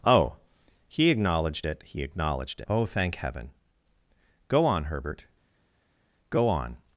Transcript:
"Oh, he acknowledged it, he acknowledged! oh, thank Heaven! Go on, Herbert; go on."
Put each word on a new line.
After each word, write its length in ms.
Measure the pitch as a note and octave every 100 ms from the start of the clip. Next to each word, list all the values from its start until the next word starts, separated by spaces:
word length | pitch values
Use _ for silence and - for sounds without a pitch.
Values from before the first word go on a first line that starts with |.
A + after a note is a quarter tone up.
"Oh, 340 | G#2+ B2 C#2+ - _ _ _ _ _
he 240 | - D#3+
acknowledged 560 | B2+ G2 E2 D#2+ D2+ D#2+
it, 160 | D2
he 180 | - D#2
acknowledged! 600 | C#2 F2 D#2 C2+ C2 - -
oh, 160 | G#2+ A2+
thank 300 | - F2+ -
Heaven! 340 | C2 A#1+ B1 _ _ _ _ _ _ _ _ _ _
Go 160 | C#3
on, 220 | D#3+ F2+ D2
Herbert; 400 | D2 C#2 - - _ _ _ _ _ _ _ _ _ _
go 180 | A#2 A#2
on." 280 | E2 A#1 A#1 _